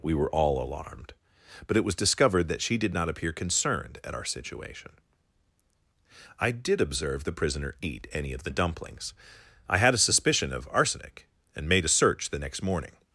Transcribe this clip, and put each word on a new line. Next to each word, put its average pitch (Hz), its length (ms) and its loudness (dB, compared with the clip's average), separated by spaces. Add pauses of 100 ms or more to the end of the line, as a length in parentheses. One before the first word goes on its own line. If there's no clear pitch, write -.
We 80 100 2
were 71 180 2
all 71 340 2
alarmed: - 500 -10 (540)
but 101 100 4
it 101 80 4
was 95 100 0
discovered 98 540 4
that - 120 -4
she 117 160 0
did 107 160 0
not 85 160 0
appear 82 240 -4
concerned - 720 -2
at - 120 -8
our 62 120 -8
situation. - 680 -10 (1500)
I 120 120 0
did 123 300 0
observe 71 420 -2
the 82 100 -4
prisoner 71 480 -4
eat 67 320 -8
any 71 200 -4
of 65 100 -10
the - 80 -6
dumplings. - 640 -4 (560)
I 98 100 2
had 123 160 6
a 110 40 0
suspicion - 540 2
of 64 180 -8
arsenic, - 560 -2 (280)
and 76 120 -6
made 90 180 4
a - 40 0
search - 420 4
the 73 100 -4
next 71 220 -8
morning. 95 300 -2 (240)